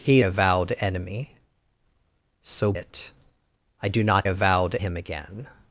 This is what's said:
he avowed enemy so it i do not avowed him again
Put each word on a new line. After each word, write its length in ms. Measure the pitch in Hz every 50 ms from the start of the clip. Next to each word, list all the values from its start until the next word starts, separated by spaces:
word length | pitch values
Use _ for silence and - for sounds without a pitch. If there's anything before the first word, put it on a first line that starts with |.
| -
he 160 | 143 135 131
avowed 560 | 113 95 90 101 95 95 92 92 90 82 - -
enemy 500 | 107 98 92 92 92 90 95 117 147 - _ _ _ _ _ _ _ _ _ _ _ _ _ _ _ _ _ _ _ _ _ _
so 300 | _ - - - 107 104
it 380 | 98 90 - _ - - - - _ _ _ _ _ _ _ _ _ _ _ _ _ _
i 60 | -
do 160 | 101 98 113 107
not 260 | 104 98 98
avowed 560 | - 98 92 92 101 95 92 90 92 87 -
him 220 | - 98 92 87
again 500 | 87 90 - 80 76 73 71 92 107 139 - - _ _ _